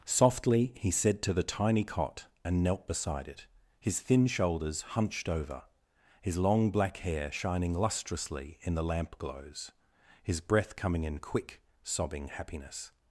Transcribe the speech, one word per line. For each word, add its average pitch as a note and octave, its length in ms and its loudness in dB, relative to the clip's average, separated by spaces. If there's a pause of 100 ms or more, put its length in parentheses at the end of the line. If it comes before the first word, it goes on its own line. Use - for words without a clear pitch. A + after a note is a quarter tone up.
Softly B2 680 4
he F#2+ 160 0
said G#2 320 2
to G2 100 0
the F2 100 2
tiny G#2+ 400 2
cot - 440 -4 (160)
and F2 200 2
knelt F#2 240 2
beside C#2+ 400 -4
it, - 200 -16 (320)
his G2 200 -2
thin B2+ 280 4
shoulders E2 540 0
hunched - 460 -2
over, C#2+ 360 -4 (580)
his F2 160 -2
long G#2 340 4
black G2 260 0
hair D#2 340 -4
shining F2+ 420 -2
lustrously D#2+ 880 -4
in E2+ 140 -2
the D#2+ 80 0
lamp E2 340 -2
glows, C#2+ 540 -10 (520)
his E2 180 -2
breath - 340 2
coming E2+ 280 0
in D#2 160 -4
quick, - 420 -4 (220)
sobbing D2 440 -4
happiness. - 640 -10 (180)